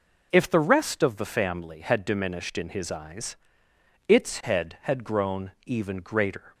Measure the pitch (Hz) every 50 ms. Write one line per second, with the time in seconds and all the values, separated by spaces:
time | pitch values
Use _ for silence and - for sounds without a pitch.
0 | _ _ _ _ _ _ - 180 170 - - 170 151 170 262 311 - - - _
1 | 165 135 107 - 107 - - 120 101 90 87 87 82 82 80 78 - - 123 107
2 | 92 - 104 101 98 92 90 87 - - - 101 82 85 - 101 87 - 92 78
3 | 78 78 80 107 117 - - _ _ _ _ _ _ _ _ _ _ _ _ _
4 | _ - 202 247 - - - - - 127 104 90 82 82 - - - - 143 131
5 | 110 - 107 104 98 95 95 95 95 95 _ _ _ - 127 113 101 95 98 95
6 | 90 - 110 110 104 98 90 92 - - _ _